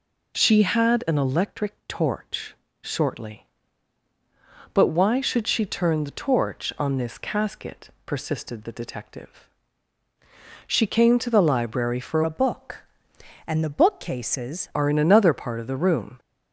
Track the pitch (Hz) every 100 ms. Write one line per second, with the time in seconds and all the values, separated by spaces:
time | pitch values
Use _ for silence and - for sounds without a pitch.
0 | _ _ _ - - 214 185 233 226 240
1 | 196 151 135 143 202 - 208 _ - -
2 | 151 98 - - - - _ _ - -
3 | 147 - 110 107 _ _ _ _ _ _
4 | _ _ _ _ _ - - - 170 160
5 | 202 254 262 247 214 - 208 - 175 156
6 | 143 - - 240 104 - - - 143 135
7 | 120 - - 208 214 - - - - _
8 | - 135 - 135 - 113 113 113 120 107
9 | - - - - _ _ _ _ _ _
10 | _ _ _ - - - - - 220 -
11 | 233 240 - 226 165 127 117 127 120 123
12 | - 156 160 151 262 175 - - _ _
13 | _ _ - - - 156 160 147 370 -
14 | - 127 120 - 123 170 - - 143 151
15 | 156 214 196 135 131 117 117 135 185 143
16 | - 131 _ _ _